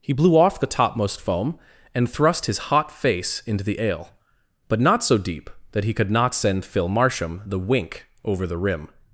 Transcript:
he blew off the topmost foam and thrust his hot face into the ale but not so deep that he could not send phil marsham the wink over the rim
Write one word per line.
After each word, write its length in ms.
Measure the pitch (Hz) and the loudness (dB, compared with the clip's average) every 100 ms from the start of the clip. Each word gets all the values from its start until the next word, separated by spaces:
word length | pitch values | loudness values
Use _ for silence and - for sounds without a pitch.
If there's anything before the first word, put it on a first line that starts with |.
he 120 | - | -2
blew 220 | 131 175 | 4 6
off 240 | 160 185 - | 8 6 2
the 80 | 139 | -4
topmost 540 | - 120 117 101 - | 0 0 0 -4 -2
foam 380 | - 90 123 170 _ _ _ | -4 -2 -2 -6 _ _ _
and 160 | 123 120 | -2 -2
thrust 380 | - 151 175 - | 2 2 2 -4
his 100 | 104 | -6
hot 340 | - 147 151 | 0 0 0
face 520 | - 135 90 92 - | -2 0 0 -4 -8
into 180 | - 104 | -4 -4
the 160 | 101 98 | -2 -2
ale 300 | 113 80 80 _ _ _ _ _ _ | -2 -4 -8 _ _ _ _ _ _
but 120 | 110 | 2
not 240 | 139 233 | 2 2
so 140 | - 113 | 2 2
deep 320 | 95 78 - - - | 2 -8 -12 -20 -6
that 120 | 107 | -2
he 100 | 107 | -2
could 180 | 107 101 | -2 0
not 220 | 110 123 | 2 0
send 320 | - 104 95 | 0 0 0
phil 240 | - 101 87 | -2 -2 0
marsham 540 | 107 127 - 82 87 | 2 2 0 -8 -8
the 140 | 104 95 | -6 -6
wink 480 | 92 131 - - - _ | 0 -2 -2 -14 -20 _
over 220 | - 92 92 | -6 -4 -4
the 120 | 85 | -2
rim 320 | 98 82 76 _ _ | -2 -4 -8 _ _